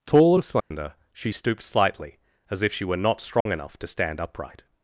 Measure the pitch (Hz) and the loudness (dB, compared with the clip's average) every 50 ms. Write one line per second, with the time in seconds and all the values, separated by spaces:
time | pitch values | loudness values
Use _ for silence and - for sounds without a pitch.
0 | _ - - 147 160 170 180 185 - - - 113 - _ 78 78 73 73 - _ | _ 6 6 8 8 8 6 2 0 0 -2 -2 -2 _ -10 -10 -10 -10 -12 _
1 | _ _ _ - - 113 101 - - 120 113 107 - - - 117 98 95 - - | _ _ _ -8 -6 -6 -6 -2 -2 -2 -2 -2 -6 -2 2 2 2 2 0 -4
2 | 80 - _ _ _ _ _ _ _ _ 104 90 104 104 - - 101 90 90 87 | -16 -16 _ _ _ _ _ _ _ _ -4 -2 -2 -2 -2 -4 -4 -2 -2 0
3 | 98 110 110 - - - - 120 - 107 92 78 71 71 - _ - 82 - - | 0 0 0 -2 -6 -4 -4 -2 -2 -2 -4 -6 -6 -14 -14 _ -14 -10 -4 -4
4 | 92 78 78 78 82 - - - 73 - - - _ _ _ _ | -4 -4 -4 -8 -8 -10 -8 -14 -14 -14 -16 -20 _ _ _ _